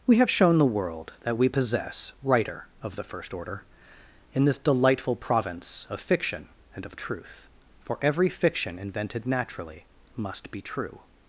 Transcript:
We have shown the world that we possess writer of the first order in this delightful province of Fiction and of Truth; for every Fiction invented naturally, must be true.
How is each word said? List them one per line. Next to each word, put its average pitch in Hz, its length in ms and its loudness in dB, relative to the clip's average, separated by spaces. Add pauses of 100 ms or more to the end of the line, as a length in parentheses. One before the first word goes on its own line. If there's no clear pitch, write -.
We 240 100 8
have 240 120 6
shown 170 280 6
the 151 80 8
world 92 560 -2
that 117 160 -2
we 123 100 4
possess 120 640 -2 (100)
writer 110 440 0 (140)
of 98 140 -8
the 101 80 -8
first - 300 -10
order 92 300 -8 (680)
in 139 140 2
this 139 120 4
delightful 131 580 2
province 98 760 -2
of 101 100 -6
Fiction - 480 -2 (260)
and 92 120 -12
of - 100 -14
Truth; - 520 -10 (320)
for - 220 -6
every 151 280 2
Fiction - 480 -2
invented 104 480 -6
naturally, 110 600 -6 (300)
must 98 360 -6
be 98 100 -10
true. - 400 -8 (260)